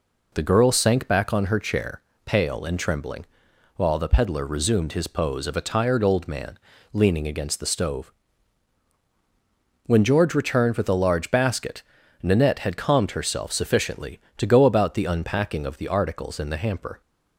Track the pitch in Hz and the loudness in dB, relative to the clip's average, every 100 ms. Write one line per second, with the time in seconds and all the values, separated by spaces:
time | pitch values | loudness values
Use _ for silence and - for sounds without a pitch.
0 | _ _ _ - 78 113 127 - 113 127 | _ _ _ -6 2 4 4 4 2 0
1 | - 98 107 107 95 107 - 67 55 - | 2 0 0 -2 0 -2 -2 -6 -6 -16
2 | _ _ - 107 78 62 80 87 - 76 | _ _ -2 0 0 -4 -6 -4 -4 -4
3 | 69 - - _ _ _ _ - 87 78 | -6 -12 -14 _ _ _ _ -2 0 0
4 | 78 123 123 73 69 73 80 107 78 87 | 2 2 2 -2 -4 -4 0 0 0 -4
5 | 80 - 78 67 71 80 - 110 120 127 | -4 -4 -2 -4 -4 -6 -2 -2 0 2
6 | 101 95 87 71 62 - _ - _ 104 | 2 0 -2 -8 -8 -14 _ -20 _ 2
7 | 104 80 76 76 73 - 76 - 82 67 | 2 2 -4 -6 -6 -6 -6 -4 -2 -4
8 | - _ _ _ _ _ _ _ _ _ | -10 _ _ _ _ _ _ _ _ _
9 | _ _ _ _ _ _ _ _ - 117 | _ _ _ _ _ _ _ _ 2 4
10 | 107 147 170 147 - 127 120 113 101 92 | 6 4 4 0 0 2 2 0 0 2
11 | 92 87 - 127 131 - - - _ _ | 2 0 0 0 0 -2 -8 -12 _ _
12 | _ _ 87 101 139 - 104 90 - 143 | _ _ 2 4 4 2 -4 -4 2 2
13 | 98 78 - - 50 - - - - - | 2 -4 -4 -6 -6 -6 0 0 0 -8
14 | 67 - _ - 104 120 139 107 95 - | -12 -14 _ -6 4 6 6 4 0 -2
15 | 85 85 82 101 104 80 69 69 - 98 | -2 -2 -2 -4 -4 -4 -6 -8 -2 0
16 | 82 - 67 - 76 76 110 95 - - | -2 -6 -10 -8 -6 -4 -4 -4 -8 -14
17 | _ _ _ | _ _ _